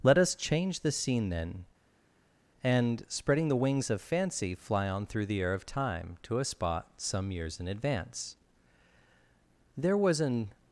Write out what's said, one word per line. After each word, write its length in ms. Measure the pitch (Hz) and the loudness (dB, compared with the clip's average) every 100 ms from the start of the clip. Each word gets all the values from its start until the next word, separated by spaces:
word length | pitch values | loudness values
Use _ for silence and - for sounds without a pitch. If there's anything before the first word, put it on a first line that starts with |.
Let 140 | 127 151 | 8 6
us 160 | 180 | 4
change 460 | - - 156 185 175 | 0 0 0 0 -2
the 140 | 151 | -2
scene 360 | - - 123 101 | -2 0 0 0
then, 380 | 85 85 92 90 _ _ _ _ _ _ _ _ _ | -2 -4 -8 -14 _ _ _ _ _ _ _ _ _
and, 400 | 127 123 120 117 - | 2 4 4 0 -6
spreading 400 | - - 143 160 | -4 2 2 4
the 80 | 131 | 2
wings 340 | 135 139 - | 4 2 0
of 100 | 104 | -2
Fancy, 540 | - 170 190 - 92 | 0 -2 -2 -2 -4
fly 340 | 90 - 101 98 | -6 -2 0 0
on 200 | 95 101 | -2 -4
through 180 | 110 104 | -4 -2
the 160 | 104 | 0
air 140 | 90 95 | 0 -2
of 100 | - | -4
Time 520 | 139 135 85 85 87 | -4 -4 -4 -8 -14
to 140 | - 113 | -6 -4
a 80 | 139 | -4
spot 400 | - 87 82 - - | -4 -2 -2 -6 -10
some 340 | - 98 95 | -6 -4 -4
years 280 | 90 80 - | -4 -6 -6
in 80 | 87 | -8
advance. 680 | 101 139 117 101 - - - _ _ _ _ _ _ _ _ _ _ _ _ _ - | -4 -4 -4 -6 -12 -14 -16 _ _ _ _ _ _ _ _ _ _ _ _ _ -2
There 220 | 165 202 | 2 4
was 220 | 196 156 | 4 4
an 300 | 147 120 104 - _ | 2 0 -2 -10 _